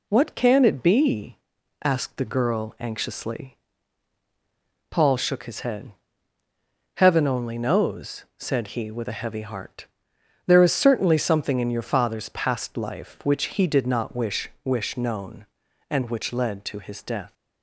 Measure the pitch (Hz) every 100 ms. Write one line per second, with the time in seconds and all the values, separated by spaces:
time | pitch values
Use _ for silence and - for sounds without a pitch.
0 | _ 220 311 - 247 269 247 131 160 226
1 | 302 110 104 - _ _ _ _ 143 127
2 | - - 113 131 120 113 110 - 120 110
3 | - - 110 113 131 _ _ _ _ _
4 | _ _ _ _ _ _ _ _ _ -
5 | 147 127 - 131 - 107 123 104 104 -
6 | _ _ _ _ _ _ _ _ _ -
7 | 185 165 147 127 120 117 120 190 151 98
8 | - - - _ - 131 107 - 107 110
9 | 113 110 117 107 104 101 - - - _
10 | _ _ _ _ - 180 175 - 277 277
11 | 180 160 - 156 143 127 120 117 113 135
12 | 120 110 - - - 120 - - 110 92
13 | - - 143 143 - - 185 143 120 123
14 | 110 123 110 - - _ 131 123 - -
15 | 120 107 98 110 107 _ _ _ _ 147
16 | 120 117 - 123 120 101 - 104 101 101
17 | - 110 98 _ _ _